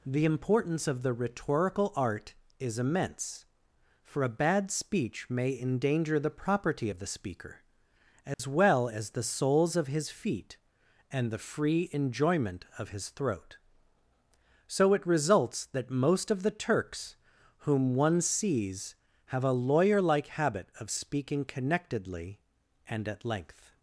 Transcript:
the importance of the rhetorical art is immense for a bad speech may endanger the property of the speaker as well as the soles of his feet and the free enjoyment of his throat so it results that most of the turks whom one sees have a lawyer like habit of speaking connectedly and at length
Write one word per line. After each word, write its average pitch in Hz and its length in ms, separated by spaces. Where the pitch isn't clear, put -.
the 143 200
importance 165 600
of 127 160
the 131 100
rhetorical 160 800
art 113 380
is 120 220
immense 139 680
for - 220
a 127 60
bad 175 420
speech - 580
may 127 280
endanger 143 640
the 147 120
property 185 580
of 92 120
the 95 80
speaker - 560
as 139 220
well 139 420
as 107 220
the 113 140
soles 156 500
of 160 140
his 143 200
feet - 480
and 120 220
the 107 120
free 160 460
enjoyment 139 760
of 104 120
his 101 180
throat - 480
so 190 240
it 196 120
results 165 680
that 127 180
most 139 400
of 190 120
the 208 100
turks - 640
whom 131 340
one 160 240
sees 107 720
have 127 160
a 135 80
lawyer 156 500
like 151 280
habit 117 400
of 107 120
speaking 143 520
connectedly 98 960
and 107 220
at 104 160
length 107 580